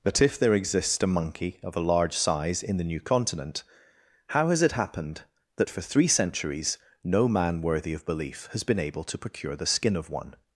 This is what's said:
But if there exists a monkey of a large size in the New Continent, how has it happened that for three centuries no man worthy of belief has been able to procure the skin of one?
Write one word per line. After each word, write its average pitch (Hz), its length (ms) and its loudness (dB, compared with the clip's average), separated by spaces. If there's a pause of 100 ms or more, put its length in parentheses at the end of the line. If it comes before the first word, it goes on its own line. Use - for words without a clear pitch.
But - 180 2
if 143 180 4
there 117 160 6
exists 95 480 0
a 95 40 2
monkey 90 540 -2
of 90 140 -8
a 90 60 0
large 85 340 2
size 85 480 0
in 98 140 -2
the 87 60 0
New 82 160 -2
Continent, 82 640 -2 (640)
how 156 220 2
has 170 120 2
it 165 100 4
happened 80 520 -6 (340)
that 101 120 2
for - 120 -8
three 151 260 4
centuries 80 720 0 (240)
no 98 240 4
man 87 340 2
worthy 80 320 0
of 78 120 -8
belief 78 460 -4
has 113 120 -4
been 107 160 2
able 76 240 -4
to - 140 -8
procure - 380 -8
the 73 100 -6
skin - 300 0
of 80 140 -4
one? - 260 -8 (200)